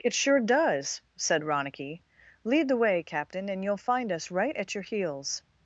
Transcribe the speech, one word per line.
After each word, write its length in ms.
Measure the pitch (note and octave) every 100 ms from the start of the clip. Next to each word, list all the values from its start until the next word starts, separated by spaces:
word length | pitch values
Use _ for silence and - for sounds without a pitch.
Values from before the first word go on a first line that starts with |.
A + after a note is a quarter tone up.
"It 120 | A#3+
sure 240 | - C#4 C#4
does," 640 | A3 C4 D#4+ C#3+ C#3+ - _
said 280 | - - E3
Ronicky. 580 | D3+ C#3+ C#3 - C#3 E3 _ _ - _
"Lead 260 | A3 D4 C#4
the 80 | B3
way, 260 | A3+ F3
captain, 460 | D#3 D#3 D3+ F#3 G3
and 140 | F#3+
you'll 140 | G3 G3+
find 340 | - B3 A#3
us 200 | E3 -
right 260 | F3+ A#3+ D4+
at 160 | F#3+
your 100 | G#3
heels." 600 | F#3 G#3+ F3 C#3 C#3 - _ _